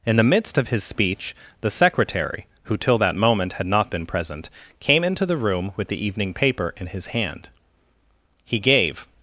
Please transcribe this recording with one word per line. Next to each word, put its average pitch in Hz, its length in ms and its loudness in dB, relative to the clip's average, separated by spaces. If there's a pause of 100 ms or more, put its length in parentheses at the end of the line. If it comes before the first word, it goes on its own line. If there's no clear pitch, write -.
In 113 100 2
the 110 80 6
midst 175 340 2
of 131 120 0
his 110 140 0
speech - 520 -2 (260)
the 107 80 -2
secretary, 101 800 0 (160)
who 107 140 -2
till 123 200 2
that 95 180 2
moment 101 380 2
had 85 140 -6
not 104 240 0
been 82 160 -6
present, 78 420 -6 (300)
came 143 240 2
into 185 240 -2
the 170 100 0
room 95 380 0
with 101 140 -6
the - 160 -4
evening 98 280 -4
paper 123 440 0
in 90 100 -8
his 92 200 -10
hand. 107 420 -6 (920)
He 117 160 -2
gave 104 500 2 (160)